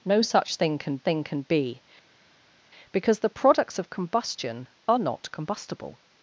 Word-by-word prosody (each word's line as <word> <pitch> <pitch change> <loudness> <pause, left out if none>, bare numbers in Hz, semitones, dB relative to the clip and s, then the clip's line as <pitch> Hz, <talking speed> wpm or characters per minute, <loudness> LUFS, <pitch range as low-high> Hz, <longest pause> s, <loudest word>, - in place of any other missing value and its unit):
No 200 +3 +4
such 225 -3 +3
thing 160 -4 +1
can 140 -1 -5
thing 155 0 0
can 145 -1 -6
be, 130 -6 0 1.1
because 215 +3 +2
the 220 - +1
products 285 -4 +4
of 190 - -5
combustion 165 - -3 0.2
are 230 +2 +5
not 230 - -3
combustible. 170 +6 -8
180 Hz, 145 wpm, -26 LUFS, 145-220 Hz, 1.1 s, are